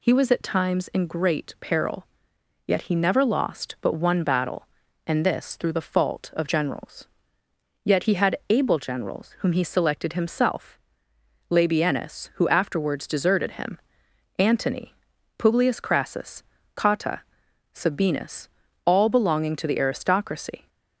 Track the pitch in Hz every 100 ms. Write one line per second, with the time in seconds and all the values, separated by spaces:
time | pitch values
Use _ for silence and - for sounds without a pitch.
0 | - 254 254 240 - 190 185 185 - 190
1 | 170 170 180 156 - - - 160 - -
2 | _ _ _ _ _ _ - 180 - 170
3 | 170 226 269 151 - - - - 175 165
4 | 175 180 156 131 127 - _ _ _ _
5 | - 156 170 147 - - 165 160 - 185
6 | 143 - - - 151 156 143 - - -
7 | - _ _ _ _ _ _ _ - 190
8 | - 185 196 190 _ 233 254 160 - 127
9 | 98 - - - 180 170 175 185 165 151
10 | 160 165 170 - 233 - - _ _ _
11 | _ _ _ _ _ 170 170 160 175 139
12 | - - - - 175 170 208 170 151 143
13 | - 147 165 190 - - 50 - _ _
14 | _ _ _ - 202 226 139 - - _
15 | _ _ _ - 220 233 254 233 - 151
16 | 131 - - - _ _ _ - 208 208
17 | - - _ _ _ _ _ - 165 147
18 | 190 151 - - - _ _ _ - 185
19 | 214 247 202 156 156 156 147 139 135 135
20 | - 185 - 156 - - _ _ _ _